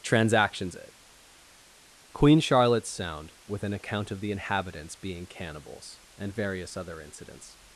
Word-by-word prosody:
Transactions 110 -6 +3
it - - -18 1.2
Queen 150 +2 +7
Charlotte's 120 -6 +4
Sound; 80 -6 -8
with 105 +1 -8
an 100 - -3
Account 105 +1 -5
of 100 -3 -8
the 105 +1 -5
Inhabitants 95 -6 -5
being 90 -1 -11
Cannibals; 80 -7 -14 0.2
and 100 0 -9
various 95 -4 -5
other 90 -4 -10
Incidents. 75 -1 -18
100 Hz, 130 wpm, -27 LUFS, 90-110 Hz, 1.2 s, Queen